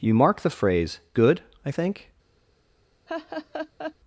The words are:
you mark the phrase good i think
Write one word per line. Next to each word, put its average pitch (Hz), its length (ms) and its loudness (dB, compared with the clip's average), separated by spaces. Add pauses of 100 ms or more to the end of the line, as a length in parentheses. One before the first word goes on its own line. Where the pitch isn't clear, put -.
you 110 120 2
mark 147 260 2
the - 80 0
phrase 90 500 0 (120)
good 123 320 2 (200)
i 139 60 -6
think 175 460 -6 (1900)